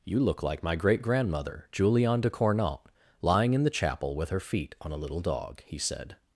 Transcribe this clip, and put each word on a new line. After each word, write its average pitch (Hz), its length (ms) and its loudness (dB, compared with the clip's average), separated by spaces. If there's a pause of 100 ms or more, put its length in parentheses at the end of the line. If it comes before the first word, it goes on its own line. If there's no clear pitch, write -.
"You 98 160 -2
look 104 220 2
like 73 220 -4
my 82 120 0
great 98 260 2
grandmother, 92 680 -2
Juliane 117 500 4
de 117 80 2
Cornault, 107 520 0 (400)
lying 101 320 4
in 135 100 2
the 151 60 4
chapel 71 460 -2
with 78 140 -4
her 95 100 -2
feet - 420 -4
on 78 100 -8
a 76 60 -6
little 76 240 -6
dog," 76 440 -4
he 76 120 -10
said. - 380 -6 (200)